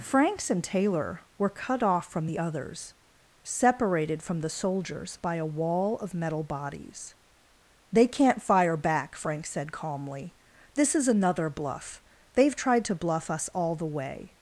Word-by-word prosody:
Franks 315 +9 +2
and 175 - 0
Taylor 185 -4 0 0.2
were 200 -1 +2
cut 255 +5 -3
off 180 -4 +2
from 170 -3 -3
the 160 -2 -4
others, 165 -1 -6 0.5
separated 180 -12 +2
from 170 -4 -4
the 160 - -3
soldiers 185 -2 -4
by 170 -2 -2
a 160 -1 -3
wall 170 +8 -1
of 200 -4 -9
metal 160 -2 -3
bodies. 140 -2 -9 0.8
"They 230 +2 +8
can't 250 -3 +4
fire 180 -6 +4
back," 155 -2 0
Franks 155 0 -5
said 145 +2 -6
calmly. 140 +1 -8 0.4
"This 290 0 +5
is 290 -5 +3
another 180 -8 +3
bluff. 145 -1 -8 0.3
They've 265 +1 +6
tried 240 -3 +3
to 205 - -1
bluff 160 -1 -2
us 160 - -2
all 170 -2 0
the 165 0 -4
way." 150 - -8
175 Hz, 160 wpm, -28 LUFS, 155-210 Hz, 0.8 s, They